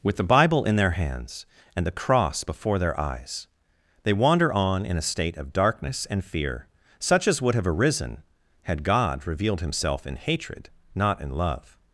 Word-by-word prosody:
With 100 Hz, +1 st, 0 dB
the -, -, 0 dB
Bible 150 Hz, -, +6 dB
in 105 Hz, -1 st, +2 dB
their 95 Hz, -2 st, +4 dB
hands, 70 Hz, -9 st, -6 dB, 0.3 s
and -, -, -1 dB
the -, -, -2 dB
cross -, -, +1 dB
before 105 Hz, -2 st, -2 dB
their 85 Hz, -4 st, -2 dB
eyes, 65 Hz, -3 st, -6 dB, 0.6 s
they 105 Hz, -, +3 dB
wander 155 Hz, +9 st, +5 dB
on 95 Hz, 0 st, 0 dB
in 90 Hz, -4 st, -3 dB
a -, -, -3 dB
state 85 Hz, 0 st, -2 dB
of 70 Hz, -2 st, -11 dB
darkness 130 Hz, -, 0 dB
and 100 Hz, -3 st, -3 dB
fear, 75 Hz, -9 st, -5 dB, 0.3 s
such 180 Hz, +2 st, +3 dB
as 160 Hz, -9 st, +3 dB
would 120 Hz, -1 st, +2 dB
have 110 Hz, -5 st, 0 dB
arisen 75 Hz, -6 st, 0 dB, 0.4 s
had 75 Hz, -, -4 dB
God -, -, +1 dB
revealed 95 Hz, +3 st, -2 dB
himself 70 Hz, -2 st, -2 dB
in 70 Hz, -1 st, -8 dB
hatred, -, -, -5 dB, 0.2 s
not 100 Hz, +1 st, +1 dB
in 70 Hz, -3 st, -9 dB
love. 80 Hz, -2 st, -5 dB
90 Hz, 180 wpm, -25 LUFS, 75-105 Hz, 0.6 s, Bible